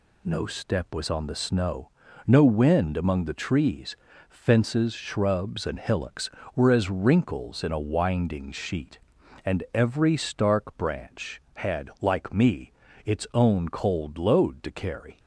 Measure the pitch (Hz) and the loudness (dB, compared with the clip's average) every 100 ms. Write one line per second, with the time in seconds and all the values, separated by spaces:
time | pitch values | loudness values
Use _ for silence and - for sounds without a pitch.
0 | _ _ 90 80 80 - - 95 85 80 | _ _ -6 -4 -4 -10 -4 -4 -2 -8
1 | 78 80 76 82 - 92 90 67 - _ | -4 -4 -4 -8 -2 -2 -2 -4 -12 _
2 | - - - 135 143 107 131 180 82 76 | -20 -8 6 8 8 6 4 4 2 0
3 | 92 92 85 90 - 135 151 104 - - | 0 0 -2 -6 0 0 0 -2 -12 -16
4 | _ - _ _ - 113 110 117 113 - | _ -20 _ _ 4 4 4 0 -2 -4
5 | - - 98 92 101 117 - - - 101 | -8 -2 0 0 -4 -8 -8 -6 -2 -2
6 | 65 - - - - - 127 120 92 95 | -2 -12 -14 -14 -10 2 4 4 2 0
7 | 104 175 - 71 58 - 85 80 76 80 | 4 4 2 -8 -8 -8 -4 -4 -2 0
8 | 92 90 85 73 67 - - 90 67 - | 0 0 -4 -6 -10 -12 -8 -8 -8 -20
9 | _ _ _ - - 92 - 113 120 135 | _ _ _ -10 -4 -4 -2 0 0 2
10 | 160 160 - - 104 107 - - 80 69 | 0 0 -6 -2 2 2 -2 -6 -6 -6
11 | - - - - _ - 101 78 71 - | -12 -16 -16 -16 _ -8 -6 -6 -8 -4
12 | 98 92 - 95 123 73 64 _ _ - | -2 -2 -2 2 2 2 -10 _ _ -12
13 | - 104 - 120 120 98 85 - 107 85 | -6 -6 -2 2 4 2 -2 -2 -2 -2
14 | 76 76 90 160 110 65 - - 95 - | -6 -2 2 2 2 -4 -12 -8 -8 -8
15 | 67 - | -14 -20